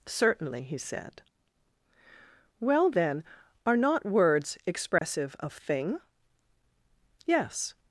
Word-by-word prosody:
Certainly, 155 - +1
he 140 +2 -7
said. 130 - -9 1.4
Well, 290 +9 +5
then, 160 - +1 0.4
are 235 +1 +5
not 280 +4 +3
words 165 -9 +4
expressive 160 -5 -1
of 145 0 -8
thing? 155 - -3 1.3
Yes. 335 0 0
175 Hz, 90 wpm, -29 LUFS, 145-240 Hz, 1.4 s, Well